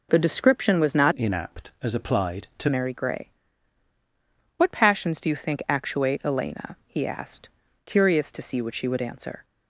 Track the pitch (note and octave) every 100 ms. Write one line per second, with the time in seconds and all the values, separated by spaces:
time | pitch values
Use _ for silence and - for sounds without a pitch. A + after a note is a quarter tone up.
0 | _ E3+ D#3+ - C4 C4 - F3+ D#3 D3
1 | C#3+ E3+ A2 F#2 E2 - - _ B2 A2+
2 | - A2+ F2+ F2+ - - D3 C3 B2+ B2
3 | B2+ - - _ _ _ _ _ _ _
4 | _ _ _ _ _ _ F4+ - G#3+ G3+
5 | F3 D#3 D#3 D3 - D3 - C#3+ - C#3+
6 | C3+ C#3 D3 C3+ - - - - _ D#3
7 | B2 - - - - _ _ _ - G3+
8 | G3 D#3+ - - - B2+ A#2 - B2+ B2+
9 | A#2+ - - - _ _